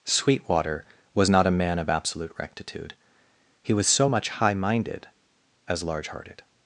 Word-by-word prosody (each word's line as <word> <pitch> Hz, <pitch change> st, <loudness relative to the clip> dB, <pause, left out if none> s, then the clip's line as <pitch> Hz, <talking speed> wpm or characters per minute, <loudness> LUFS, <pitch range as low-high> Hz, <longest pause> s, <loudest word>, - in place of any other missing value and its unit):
Sweetwater 80 Hz, -, +1 dB, 0.3 s
was 100 Hz, -1 st, +4 dB
not 95 Hz, -1 st, +6 dB
a -, -, +4 dB
man 90 Hz, -1 st, 0 dB
of 80 Hz, -, -5 dB
absolute 80 Hz, +1 st, -2 dB
rectitude. -, -, -11 dB, 0.7 s
He -, -, -1 dB
was 105 Hz, -1 st, +1 dB
so 140 Hz, 0 st, +6 dB
much 140 Hz, -, 0 dB
high 105 Hz, -2 st, +1 dB
minded 105 Hz, +3 st, -3 dB, 0.6 s
as 90 Hz, -1 st, -2 dB
large 80 Hz, -2 st, -5 dB
hearted. -, -, -15 dB
95 Hz, 155 wpm, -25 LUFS, 85-105 Hz, 0.7 s, not